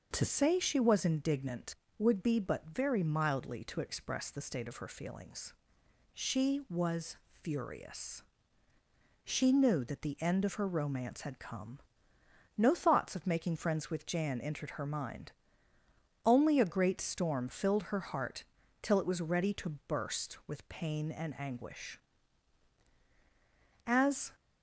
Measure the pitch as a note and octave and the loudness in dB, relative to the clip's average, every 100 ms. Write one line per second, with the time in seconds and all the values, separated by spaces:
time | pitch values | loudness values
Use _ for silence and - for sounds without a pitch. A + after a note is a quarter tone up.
0 | _ - - - C#4+ F4+ - C#4 A#3 G#3 | _ -2 -2 2 2 2 2 4 6 6
1 | F3 D#3 D#3+ C#3+ C3+ A#2+ - - _ _ | 4 2 0 0 -2 -6 -10 -16 _ _
2 | G#3+ G3+ A#3 A#3 F#3 D#3 D#3 D#3+ C#4 A#3 | 2 2 2 2 0 -4 -2 -2 0 2
3 | D#3+ D#3 D#3 C3+ - A#2 - - C#3 - | 2 2 2 0 -2 -8 -6 -6 -6 -8
4 | - A#2+ - - - C3+ A#2 - F#2+ - | -6 -8 -6 -10 -8 -8 -8 -10 -12 -10
5 | B2+ A2 - - - - _ _ _ _ | -12 -12 -14 -14 -16 -18 _ _ _ _
6 | _ - - C4 C4+ C#4 C4+ F3 F3 E3+ | _ -8 -4 0 0 0 -4 -2 0 -2
7 | D#3+ - _ - - C#3+ A#2+ C#2 - - | -6 -14 _ -12 -6 -4 -4 -10 -12 -12
8 | - - _ _ _ _ _ _ _ _ | -12 -14 _ _ _ _ _ _ _ _
9 | _ _ - - C4 C4+ C4 E3 A#2+ C#3+ | _ _ -6 2 6 8 6 4 0 -4
10 | D3 C#3+ E3+ F#3 G3 - G3 F3 D3 C3 | -4 -2 2 2 2 0 -2 0 0 -2
11 | B2 - C#3+ B2+ - G#2+ G#2+ C3 _ _ | -4 -6 -10 -10 -12 -12 -12 -14 _ _
12 | _ _ _ _ _ - A3+ F4 F4 C4 | _ _ _ _ _ 4 4 6 4 4
13 | - F3 - E3 F3 D#3+ E3+ D#3 - D#3 | 2 -6 -2 0 0 -2 0 0 -2 -6
14 | - E3+ D3+ B2 C#3+ D#3 C#3 - C#3+ D3+ | -4 -2 -2 -2 -4 -6 -8 -6 -4 -4
15 | B2+ - - _ _ _ _ _ _ _ | -6 -8 -14 _ _ _ _ _ _ _
16 | _ _ - C4 D4+ D4 F3+ F#3 F#3 F#3+ | _ _ 6 6 8 6 4 4 2 2
17 | - - E3+ C3+ B2+ - G3 G#3 F3+ G3+ | -6 -2 0 0 -2 -2 2 2 0 -4
18 | - C#3+ B2+ - - _ _ _ - G3 | -4 -4 -4 -6 -18 _ _ _ 2 2
19 | F3+ F3 D#3+ F3 G3 G3+ F3 D3 - C#3+ | 4 -2 0 0 0 -2 -6 -8 -4 -2
20 | G2 - - - - D3 - - D#3+ D3+ | -2 -6 -8 -14 -10 -10 -10 -8 -6 -4
21 | D3+ - D#3+ - C#3 B2 - - - - | -4 -6 -8 -6 -8 -8 -10 -12 -14 -16
22 | _ _ _ _ _ _ _ _ _ _ | _ _ _ _ _ _ _ _ _ _
23 | _ _ _ _ _ _ _ _ - B3 | _ _ _ _ _ _ _ _ 0 4
24 | C#4 C4+ - - _ _ | 4 0 -8 -14 _ _